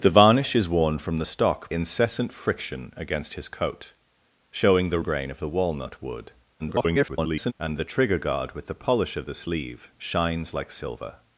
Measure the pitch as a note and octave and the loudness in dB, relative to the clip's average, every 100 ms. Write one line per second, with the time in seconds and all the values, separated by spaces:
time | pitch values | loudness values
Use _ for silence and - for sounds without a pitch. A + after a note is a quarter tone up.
0 | G2 F2+ G#2+ B2 C#3 A#2 F2+ E2+ D#2 D#2 | 8 8 8 8 2 0 2 2 2 2
1 | - D#2+ D#2 - G#2+ D2+ - E2+ E2 - | -2 -2 -2 0 0 0 -4 -4 -2 0
2 | A#2 - A#2+ - - - - C2 B1 - | 0 0 -6 -4 -4 -4 -6 -10 -12 -12
3 | E2 D#2 D2 - - - E2 - - _ | -4 -4 -4 -8 -10 -4 -4 -4 -18 _
4 | _ _ _ _ _ - G#2 F#2 F2+ E2+ | _ _ _ _ _ 2 6 6 4 0
5 | D2+ D2 C2+ C#2+ D2+ F2 F2+ D2 B1+ - | 0 -4 -4 -6 -4 0 0 -2 -8 -10
6 | C2 A1+ A1 _ _ _ D#2 - E2+ E2+ | -10 -10 -14 _ _ _ -2 0 2 2
7 | E2 D#2 D#2+ D#2+ B2 - D#2+ D2+ D#2 - | 0 0 -2 0 -2 -4 -6 -4 -4 0
8 | B2+ F2 D2+ C#2 C2 D2 - - - B2 | 2 2 0 -2 -4 -10 -10 -6 0 2
9 | F2 - C#2+ C#2 E2+ E2+ B1+ A#1 - _ | 0 -4 -6 -8 -4 -4 -4 -12 -18 _
10 | - F2+ E2+ E2 D#2 D2 C#2 - C#2 A#1+ | -4 0 0 -2 -6 -8 -6 -6 -6 -10
11 | G#1+ - _ | -12 -14 _